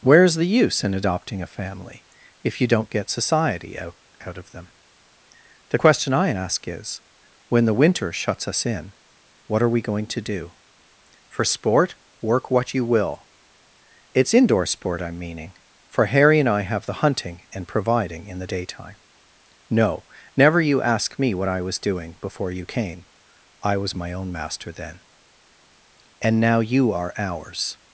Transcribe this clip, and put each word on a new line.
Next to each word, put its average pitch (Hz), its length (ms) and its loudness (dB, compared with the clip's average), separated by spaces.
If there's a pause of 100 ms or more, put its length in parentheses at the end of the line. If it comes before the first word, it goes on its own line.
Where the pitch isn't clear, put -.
"Where's 160 300 8
the 165 140 0
use 202 360 2
in 101 120 0
adopting 95 480 -2
a 87 40 -8
family 92 580 -12 (380)
if - 160 -4
you 127 60 4
don't 110 240 2
get 101 220 -4
society 127 680 -2
out 87 200 -12 (240)
out 92 180 -10
of 90 100 -18
them? 87 240 -18 (960)
The 127 100 0
question 147 360 4
I 170 160 0
ask 92 400 -6
is, 87 320 -10 (480)
when 120 160 4
the 110 80 2
winter 117 400 2
shuts - 340 -4
us - 180 -6
in, 98 280 -6 (540)
what 107 140 0
are 120 80 4
we 117 200 0
going 107 180 -4
to - 140 -6
do 90 320 -8 (760)
for - 160 -6
sport 120 520 0 (260)
work 117 300 -2
what 123 240 0
you 127 100 0
will? 104 420 0 (880)
It's 131 220 2
indoor 131 320 6
sport 87 340 -4
I'm 85 160 -8
meaning, 85 400 -12 (300)
for - 180 2
Harry 143 340 6
and 135 100 4
I 104 120 2
have 98 240 -4
the - 160 -6
hunting 95 500 0
and 92 160 -8
providing 101 600 -2
in 92 100 -12
the 92 160 -6
daytime. 90 440 -10 (760)
No, 107 340 2 (300)
never 156 260 6
you 143 220 2
ask 113 340 -2
me 131 160 0
what 95 160 -2
I 92 140 -2
was 92 180 -6
doing 85 400 -4
before 95 320 -6
you 92 140 -8
came. 90 400 -6 (580)
I 101 140 2
was 98 180 -4
my 87 160 -6
own 95 220 -8
master 82 400 -10
then" 80 280 -12 (1200)
"And 113 200 4
now 113 180 4
you 117 320 2
are 87 260 -4
ours? 87 600 -8 (180)